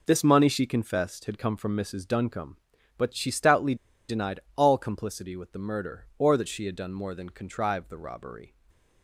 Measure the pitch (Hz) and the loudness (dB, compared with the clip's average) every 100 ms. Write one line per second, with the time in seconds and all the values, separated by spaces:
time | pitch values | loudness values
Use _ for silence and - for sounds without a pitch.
0 | - 160 151 143 143 - 131 120 104 92 | 2 4 6 8 6 4 0 -2 -2 -2
1 | 90 - - 104 113 104 110 104 101 101 | -4 -6 -10 -4 -4 -2 -4 -4 -4 -8
2 | 90 117 120 95 73 - _ _ _ - | -2 -2 -2 -6 -12 -16 _ _ _ -4
3 | 123 - 135 - 156 147 139 123 _ _ | -4 -2 -6 2 4 6 2 -4 _ _
4 | - 113 98 95 _ - 147 131 - 101 | -6 -4 -4 -6 _ 4 4 4 0 -6
5 | 107 - 92 90 87 98 101 107 90 - | -8 -8 -10 -12 -12 -10 -6 -6 -8 -12
6 | - _ 147 139 104 - 101 87 92 95 | -20 _ 4 4 0 -6 -6 -6 -8 -8
7 | 98 90 90 - 95 - 104 98 - 82 | -8 -8 -12 -12 -12 -4 -2 -2 -8 -14
8 | 73 58 64 58 - _ _ _ _ _ | -12 -12 -14 -16 -18 _ _ _ _ _